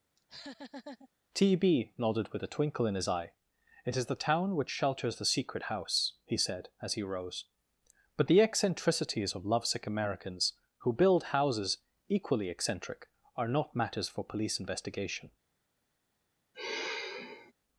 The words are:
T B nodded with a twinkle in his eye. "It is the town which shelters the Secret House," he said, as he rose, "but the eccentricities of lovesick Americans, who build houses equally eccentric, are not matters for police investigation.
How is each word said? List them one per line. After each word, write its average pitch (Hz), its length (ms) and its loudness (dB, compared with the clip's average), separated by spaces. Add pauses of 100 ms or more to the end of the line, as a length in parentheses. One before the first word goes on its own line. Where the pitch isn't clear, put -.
(1300)
T 196 220 4
B 170 420 2
nodded 110 360 0
with 101 100 -4
a - 100 -10
twinkle 147 320 0
in 101 100 0
his 92 120 -2
eye. 87 240 -2 (540)
"It 123 100 -2
is 127 120 0
the - 100 -2
town 180 400 2
which 139 120 0
shelters 123 460 0
the 104 100 -6
Secret - 380 -2
House," - 520 -2 (100)
he 120 100 0
said, 92 320 -2 (140)
as 107 140 -4
he 107 80 -2
rose, 92 420 -6 (720)
"but 135 100 2
the 180 140 8
eccentricities 175 920 2
of 92 120 -8
lovesick 113 420 0
Americans, 101 680 -2 (240)
who 127 120 2
build 175 400 4
houses 120 460 2 (320)
equally 123 400 2
eccentric, - 580 -6 (300)
are 117 100 0
not 135 300 0
matters 107 320 -2
for - 160 -6
police 107 340 -2
investigation. 95 720 -6 (2500)